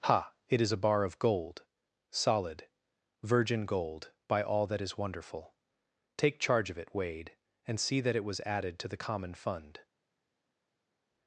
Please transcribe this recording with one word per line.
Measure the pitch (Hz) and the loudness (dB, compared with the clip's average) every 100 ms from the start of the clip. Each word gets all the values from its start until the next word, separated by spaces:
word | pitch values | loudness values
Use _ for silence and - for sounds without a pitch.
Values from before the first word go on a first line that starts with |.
Ha! | - 107 - _ _ | 4 4 2 _ _
it | 123 | 2
is | 110 | 2
a | 107 | 2
bar | 107 104 | 4 4
of | 95 - | 2 2
gold | 120 98 82 - _ _ _ _ _ | 2 2 -2 -12 _ _ _ _ _
solid | - - 107 87 82 - _ _ _ _ _ | 0 2 2 0 -10 -18 _ _ _ _ _
virgin | 107 120 113 117 | 2 4 4 0
gold | 101 98 82 80 - _ - | 0 -2 -2 -8 -14 _ 0
by | 104 | 0
all | 104 104 101 | 2 0 0
that | 101 | -2
is | 95 - | -4 -4
wonderful. | 101 90 - 82 - _ _ _ _ _ _ - | -4 -6 -10 -12 -12 _ _ _ _ _ _ 2
Take | 151 - | 2 2
charge | - 120 95 | 2 2 2
of | 85 | -8
it, | 82 | -6
Wade, | 101 90 80 85 _ _ _ | -4 -4 -6 -12 _ _ _
and | - 113 | -6 -4
see | - 135 | 0 0
that | 123 | 2
it | 113 | 0
was | 101 95 | -2 -6
added | 104 104 92 85 | -4 -2 -4 -6
to | 101 | -10
the | 98 | -8
common | - 104 92 | -6 -4 -6
fund. | 90 - 87 76 - _ _ _ _ _ _ _ _ _ _ _ _ _ _ | -6 -4 -6 -10 -20 _ _ _ _ _ _ _ _ _ _ _ _ _ _